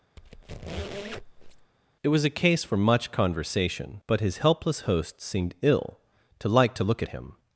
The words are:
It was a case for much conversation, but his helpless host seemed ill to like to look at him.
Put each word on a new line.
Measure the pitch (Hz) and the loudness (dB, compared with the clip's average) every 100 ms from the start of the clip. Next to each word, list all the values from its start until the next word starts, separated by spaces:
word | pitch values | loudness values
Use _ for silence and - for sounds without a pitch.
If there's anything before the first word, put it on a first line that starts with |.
| _ - - - - - 165 180 202 196 208 214 - - - - _ _ _ _ | _ -20 -20 -20 -16 -14 -10 -10 -8 -10 -10 -12 -14 -18 -20 -20 _ _ _ _
It | 147 | 0
was | 151 | 2
a | 147 | 2
case | - 175 170 | 2 2 2
for | - 98 | 0 2
much | 107 120 - | 4 4 2
conversation, | - 95 82 76 104 90 - - 101 - | 0 0 0 -2 0 0 -2 -12 -14 -2
but | 107 | 0
his | 104 - | 0 2
helpless | 156 165 170 147 | 2 2 -2 -4
host | - 87 76 - | 0 0 0 -12
seemed | - 101 87 - | -6 -4 -4 0
ill | 143 120 - - _ _ _ _ | 2 2 0 -14 _ _ _ _
to | 101 | 2
like | 120 120 | 4 4
to | - | 2
look | 98 113 | 0 0
at | - | -4
him. | 65 67 - _ | -8 -14 -18 _